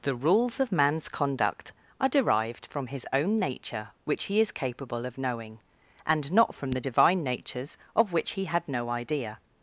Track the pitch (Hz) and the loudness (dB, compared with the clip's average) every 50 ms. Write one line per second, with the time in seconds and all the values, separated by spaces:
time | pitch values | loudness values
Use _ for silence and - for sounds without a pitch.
0 | - 139 131 120 127 156 185 226 247 240 - - 269 - 190 156 143 143 151 160 | -2 -2 -4 0 2 4 4 4 2 0 0 -2 0 0 2 2 2 2 2 -2
1 | - - - - 147 139 139 123 110 98 - - - - - _ _ _ _ _ | -4 -6 -2 0 0 0 2 2 2 0 0 -4 -16 -18 -18 _ _ _ _ _
2 | - 262 - 285 208 151 110 107 113 113 120 - - - - 147 131 120 139 131 | -2 2 2 2 4 4 2 2 0 -2 -8 -10 -16 -8 -6 -6 -4 -4 -6 -8
3 | - - - 139 151 196 220 220 185 139 123 - - - - 110 107 - _ _ | -4 0 0 0 2 2 0 0 0 -2 -4 -6 -8 -6 -6 -6 -8 -10 _ _
4 | _ - 123 - - - 196 214 220 214 - - 139 127 120 - 135 123 123 117 | _ -2 -2 -2 -2 0 2 2 2 2 0 -4 -4 -4 -4 -6 -8 -6 -4 -4
5 | 120 127 123 - 131 127 120 117 113 110 110 110 _ _ _ _ _ _ _ _ | -4 -6 -6 -2 -2 -2 -2 -4 -6 -10 -14 -18 _ _ _ _ _ _ _ _
6 | - - 160 156 139 143 175 214 233 - - - - 131 131 127 120 135 117 139 | 0 0 0 0 0 2 4 4 4 4 0 -6 -2 -2 -2 -2 -2 0 4 6
7 | 139 165 190 185 151 127 123 - - - - 123 127 - - _ - - _ - | 6 6 4 2 0 -2 -4 -4 -6 -8 -6 -6 -6 -8 -12 _ -20 -2 _ 2
8 | 233 196 175 165 - - - 196 190 156 165 175 - - 135 123 120 120 120 120 | 2 4 2 0 0 0 -4 -4 -4 0 0 -2 0 0 -4 -2 -2 -2 -4 -4
9 | 120 - 151 143 120 107 110 - _ _ _ _ | -2 -2 -2 -2 -2 -6 -8 -12 _ _ _ _